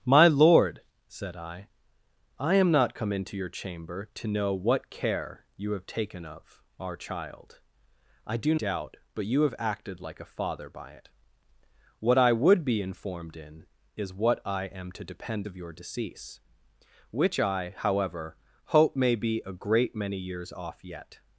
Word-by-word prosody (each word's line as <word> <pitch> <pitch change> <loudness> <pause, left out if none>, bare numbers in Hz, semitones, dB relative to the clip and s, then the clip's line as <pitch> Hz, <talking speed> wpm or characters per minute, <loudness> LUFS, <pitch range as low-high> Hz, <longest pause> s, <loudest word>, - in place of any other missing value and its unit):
'My 140 +6 +10
lord', 160 +1 +7 0.3
said 95 -3 -9
I, 85 +3 -11 0.7
'I 155 +9 +2
am 190 -3 +6
not 140 -6 +4
come 110 -7 -2
into 95 0 -5
your 95 -2 -4
chamber 90 +3 -8
to - - -7
know 105 -1 0
what 110 +8 +1
care - - -4
you 105 +1 -4
have 95 -2 -6
taken 100 -6 -6
of 75 -1 -16 0.2
our - - -6
child. - - -10 0.7
I 115 - -2
do 155 +8 +2
doubt 100 - -4 0.2
but 105 -2 -4
you 135 +6 +3
have 150 -3 +3
acted 105 -5 -4
like - - -11
a - - -11
father - - -6
by - - -14
it. - - -21 0.9
What 125 +4 +5
I 125 -1 +7
would 165 - +6
be 115 -6 0
informed 90 -3 -8
in 80 0 -15 0.3
is, 100 -3 -6
what 115 +5 +1
I 95 -1 -3
am 90 -1 -10
to - - -10
depend 105 -2 -6
of 95 -3 -11
your 85 -2 -10
decease; 90 +6 -8 0.7
which - - +1
I, 95 -2 -1
however, 85 -5 -1 0.3
hope 155 0 +5
may 130 -2 +3
be 110 0 -1
a 95 - -8
great 110 +7 +1
many 100 -2 -3
years 90 -1 -7
off - - -10
yet.' - - -14
100 Hz, 170 wpm, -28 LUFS, 90-120 Hz, 0.9 s, My